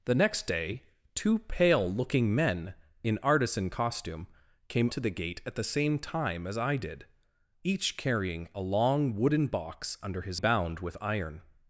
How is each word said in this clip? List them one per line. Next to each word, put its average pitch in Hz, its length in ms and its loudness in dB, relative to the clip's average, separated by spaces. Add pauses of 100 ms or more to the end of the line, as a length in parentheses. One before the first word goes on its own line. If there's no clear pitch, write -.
The 123 100 2
next 196 320 2
day 82 360 -4 (300)
two 214 260 2
pale 175 500 4
looking 113 440 2
men, 98 400 0 (300)
in 110 180 0
artisan 131 480 2
costume, 87 580 -4 (400)
came 120 240 2
to - 100 -4
the 117 100 0
gate 85 360 -6
at - 80 -12
the 113 80 -4
same 147 360 0
time 92 480 -4
as 101 100 -4
I 135 200 0
did, 80 300 -8 (560)
each - 340 0
carrying 92 560 -2
a 101 80 -6
long 117 540 2
wooden 147 320 4
box 82 560 -6
under 92 180 -4
his 90 200 -6
bound 90 440 0
with 85 220 -6
iron. 87 400 -4 (280)